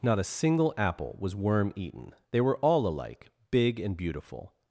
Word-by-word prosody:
Not 115 Hz, -3 st, +3 dB
a 95 Hz, -, 0 dB
single 160 Hz, -, +2 dB
apple 95 Hz, -5 st, -2 dB
was 95 Hz, -1 st, -5 dB
worm 100 Hz, 0 st, +1 dB
eaten, 85 Hz, -10 st, -11 dB, 0.2 s
they 120 Hz, -, +3 dB
were 135 Hz, +2 st, +2 dB
all 150 Hz, -3 st, +4 dB
alike 75 Hz, -6 st, -8 dB, 0.2 s
big 120 Hz, -2 st, +3 dB
and 100 Hz, -3 st, -4 dB
beautiful. 85 Hz, -4 st, -9 dB
105 Hz, 180 wpm, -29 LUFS, 95-125 Hz, 0.2 s, all